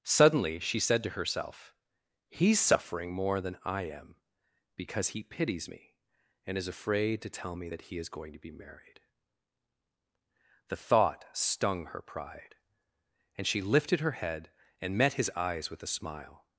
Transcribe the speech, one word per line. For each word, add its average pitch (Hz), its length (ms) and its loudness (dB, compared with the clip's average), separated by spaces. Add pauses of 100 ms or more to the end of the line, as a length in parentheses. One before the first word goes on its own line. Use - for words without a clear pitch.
Suddenly 123 560 6
she - 200 -2
said 117 240 2
to 101 80 -2
herself: - 640 -6 (520)
"He's 208 320 4
suffering 87 540 2
more 98 260 0
than 92 240 -6
I 95 200 -2
am, 73 320 -10 (600)
because 92 340 -4
he 110 120 -6
pities 107 480 -6
me, - 300 -18 (500)
and 95 100 -4
is 92 120 -4
afraid 107 540 0
to 104 80 -10
tell 87 260 -8
me 87 160 -8
that 82 140 -8
he 90 160 -8
is 82 100 -6
going 78 240 -12
to 76 80 -16
be 82 100 -14
married." - 500 -18 (1700)
The 92 100 -4
thought 107 560 4
stung 92 540 0
her - 140 -10
pride, 76 560 -12 (800)
and 98 100 -6
she 104 140 0
lifted 139 400 2
her 156 180 -2
head 80 320 -4 (300)
and 95 180 -2
met 139 140 4
his - 240 0
eyes 87 340 -2
with 80 120 -12
a 78 120 -6
smile. 76 500 -10 (140)